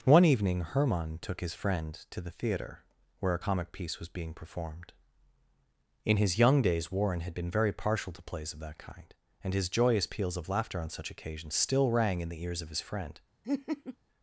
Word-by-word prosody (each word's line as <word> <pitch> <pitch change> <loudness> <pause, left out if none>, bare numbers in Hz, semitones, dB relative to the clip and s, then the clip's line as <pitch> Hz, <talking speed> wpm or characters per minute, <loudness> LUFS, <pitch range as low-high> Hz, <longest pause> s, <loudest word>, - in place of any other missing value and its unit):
One 160 +7 +11
evening 100 - +4
Hermann 85 - 0
took 90 - -6
his 85 -2 -3
friend 80 -6 -2 0.2
to - - -7
the 85 -1 -8
theatre, - - -4 0.4
where 90 -2 +1
a - - -3
comic 90 -4 -2
piece 90 -4 -5
was 85 - -9
being 85 -2 -7
performed. 80 +1 -9 1.1
In 110 -1 +4
his 100 0 +3
young 130 +3 +8
days 85 -3 +1
Warren 95 -2 +1
had 85 0 -7
been 85 0 -4
very 105 +1 +3
partial 105 -4 -1
to - - -16
plays 80 -3 -6
of 75 - -15
that 80 0 -10
kind, - - -16 0.3
and 95 - -3
his 95 -2 +1
joyous 115 -1 +4
peals 90 -3 -3
of 90 0 -7
laughter 100 -3 -1
on 80 - -5
such - - -7
occasions 80 0 -6
still 135 -2 +4
rang 110 -7 +2
in 85 - -4
the 85 -1 -9
ears 85 -1 -3
of 80 - -10
his 80 - -1
friend. - - -8
90 Hz, 200 wpm, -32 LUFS, 85-105 Hz, 1.1 s, One